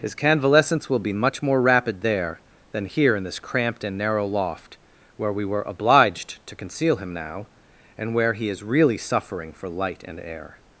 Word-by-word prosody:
His - - -7
convalescence 155 +1 +4
will 130 - +2
be 105 -3 -4
much 125 +8 -1
more 135 -2 +2
rapid 125 -6 +3
there, 95 -7 -2 0.3
than 105 -2 -5
here 135 +1 +3
in 100 - -5
this 90 - -7
cramped 120 -2 -3
and 100 -2 -6
narrow 105 0 0
loft, 100 -2 -5 0.4
where 105 -1 -3
we 100 0 -4
were 105 +1 -3
obliged 100 -5 +3
to - - -13
conceal 160 +1 -1
him 95 -3 -10
now, 80 -2 -10 0.5
and 110 +1 -5
where 115 0 +2
he 110 0 -5
is 100 0 -7
really 125 +1 +3
suffering 80 -4 -5
for 95 - -11
light 90 +1 -6
and 80 - -13
air." 80 -4 -14
105 Hz, 190 wpm, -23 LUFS, 95-125 Hz, 0.5 s, convalescence